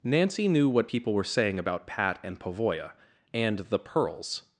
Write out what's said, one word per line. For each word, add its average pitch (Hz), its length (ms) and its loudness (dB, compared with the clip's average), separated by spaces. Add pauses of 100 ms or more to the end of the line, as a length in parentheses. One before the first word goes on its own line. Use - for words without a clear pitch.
Nancy 185 440 2
knew 147 200 6
what 120 220 4
people 117 260 -2
were 98 120 2
saying 104 340 0
about 90 280 -4
Pat 95 360 -2
and 92 160 -10
Pavoya 90 540 -4 (420)
and 113 260 0
the 98 200 -2
pearls. - 720 -4 (100)